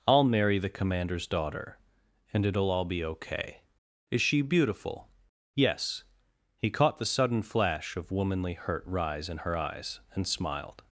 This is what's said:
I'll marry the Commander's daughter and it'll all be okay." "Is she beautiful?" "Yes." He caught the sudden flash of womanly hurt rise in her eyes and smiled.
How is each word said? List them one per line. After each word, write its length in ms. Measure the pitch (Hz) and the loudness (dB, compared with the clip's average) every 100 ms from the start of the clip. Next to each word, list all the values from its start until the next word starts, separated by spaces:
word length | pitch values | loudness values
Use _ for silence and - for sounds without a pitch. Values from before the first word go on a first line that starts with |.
| - | 6
I'll 160 | 139 | 6
marry 360 | 135 110 104 101 | 8 6 4 4
the 100 | 95 | 0
Commander's 580 | - 95 90 87 87 - | -2 0 0 0 -4 -2
daughter 500 | 90 76 - - - _ _ _ _ _ | -2 -2 -6 -10 -16 _ _ _ _ _
and 120 | 107 | 0
it'll 260 | 101 98 98 | 2 2 2
all 140 | 92 | 0
be 180 | 87 87 | 0 -2
okay." 580 | 80 80 - 78 - - _ _ _ _ _ | -4 -6 -8 -6 -8 -12 _ _ _ _ _
"Is 120 | 120 | -2
she 200 | - 147 | 0 0
beautiful?" 680 | 139 175 131 - - - - _ _ _ _ | 2 2 2 -2 -8 -10 -14 _ _ _ _
"Yes." 480 | - 123 - - - - _ _ _ _ | 2 2 2 -6 -8 -14 _ _ _ _
He 140 | _ 110 | _ -4
caught 280 | - 147 - | 2 2 2
the 80 | |
sudden 360 | 110 - 127 117 | -4 0 2 0
flash 560 | 98 117 95 76 - 90 | 0 0 2 0 -6 -8
of 140 | 82 | -4
womanly 420 | 95 98 95 90 | 0 0 0 -2
hurt 320 | 85 - 82 | -4 -4 -4
rise 440 | - 90 80 76 80 | -4 -2 -2 -4 -6
in 100 | 82 | -6
her 180 | 87 85 | -4 -2
eyes 420 | 73 - - - _ | -4 -6 -12 -14 _
and 140 | - 92 | -6 -4
smiled. 560 | - 87 71 - - _ _ | -2 -4 -4 -8 -16 _ _